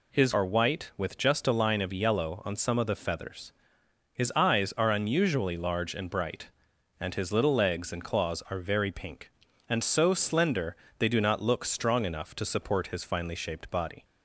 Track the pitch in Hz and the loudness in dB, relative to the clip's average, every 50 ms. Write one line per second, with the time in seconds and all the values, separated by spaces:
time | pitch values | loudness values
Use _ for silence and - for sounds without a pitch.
0 | _ _ - 147 135 123 - 107 95 92 98 113 117 123 151 160 - - - - | _ _ 4 4 4 6 6 2 2 4 4 4 4 4 2 -2 -8 -14 -4 -2
1 | 98 92 - - - 131 151 - - 139 117 113 110 110 107 104 98 92 98 92 | -2 -2 -2 2 2 2 2 4 2 2 2 4 4 2 2 2 0 -2 0 0
2 | 104 113 107 95 80 80 87 104 - 101 101 - - - 117 120 117 104 101 - | 2 2 2 2 0 -2 -4 -6 -6 -6 -6 -2 -2 0 0 0 0 0 -2 -2
3 | - - 87 80 - - - - - - _ _ _ _ _ _ _ _ _ _ | -2 -4 -4 -4 -6 -12 -12 -16 -18 -18 _ _ _ _ _ _ _ _ _ _
4 | _ _ _ - 123 117 - 143 175 190 135 104 98 92 - - 113 110 104 104 | _ _ _ -4 -4 0 2 2 4 4 4 2 2 0 0 0 2 2 2 2
5 | 104 104 123 170 202 190 151 131 101 90 85 85 85 87 87 87 87 82 - 80 | 0 0 2 2 2 2 2 0 0 -2 -2 -2 -2 -2 -2 -2 -2 -4 -6 -8
6 | 92 87 - 95 85 78 - - - - _ _ _ _ _ _ _ _ _ _ | -6 -4 -2 -2 -2 -4 -6 -12 -16 -20 _ _ _ _ _ _ _ _ _ _
7 | 87 92 - - 92 87 104 110 127 151 139 120 104 95 87 85 85 - 87 87 | -6 -4 -2 -4 -4 0 2 2 4 4 4 4 2 2 0 -2 -6 -8 -8 -10
8 | 85 - - 107 90 85 85 - - - 98 95 87 95 101 104 101 98 - - | -6 -2 0 0 0 0 -2 -6 -6 -8 -8 -6 -2 0 0 0 0 -2 -4 -6
9 | - 85 73 - - - _ _ - _ _ _ _ _ 120 113 - - - 156 | -10 -12 -12 -14 -18 -20 _ _ -20 _ _ _ _ _ -2 -2 0 0 2 4
10 | 160 180 190 - - - 160 160 170 165 120 95 85 82 - _ - - _ _ | 4 4 4 0 -2 0 2 2 2 2 2 0 -2 -4 -8 _ -20 -20 _ _
11 | 113 110 117 113 104 107 107 - 101 117 123 - - - - - - 117 117 123 | 0 2 2 2 4 2 2 2 2 0 0 0 -2 -6 -4 -2 0 0 2 2
12 | 110 87 80 78 78 - - - 107 - - 104 - - 104 95 87 - - 90 | 0 -2 -4 -6 -8 -10 -8 -8 -6 -4 -4 -4 -2 0 0 0 0 -2 -6 -8
13 | - - 95 87 87 85 82 - - - 80 80 - - - 90 85 80 - - | -4 -4 -4 -4 -2 -4 -6 -6 -6 -6 -8 -8 -8 -4 -4 -4 -4 -4 -8 -14
14 | _ _ _ _ | _ _ _ _